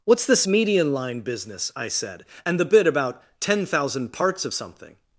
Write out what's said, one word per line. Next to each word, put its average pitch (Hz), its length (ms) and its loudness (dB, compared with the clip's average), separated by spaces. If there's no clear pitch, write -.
"What's 240 200 4
this 233 220 4
'median 190 480 2
line' 127 280 -6
business?" 104 540 -8
I 123 140 -6
said. 95 360 -8
"And 175 160 0
the 170 40 2
bit 196 220 6
about 135 360 0
ten 202 240 0
thousand 131 480 -2
parts 185 320 -2
of 120 100 -6
something?" - 440 -14